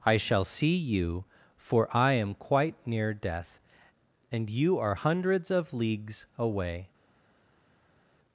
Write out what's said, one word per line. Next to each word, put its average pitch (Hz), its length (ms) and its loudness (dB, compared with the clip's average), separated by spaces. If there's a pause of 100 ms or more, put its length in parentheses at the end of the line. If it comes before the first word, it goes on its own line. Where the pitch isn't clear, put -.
I 110 120 6
shall 104 280 2
see 160 300 0
you, 95 500 -2 (320)
for 113 340 0
I 127 200 4
am 104 220 0
quite 147 420 0 (100)
near 110 260 -2
death, 87 480 -8 (680)
and 113 180 -2
you 139 300 2
are 107 160 0
hundreds 180 580 0
of 180 240 -2
leagues 107 520 -4 (120)
away. 95 500 -2 (1500)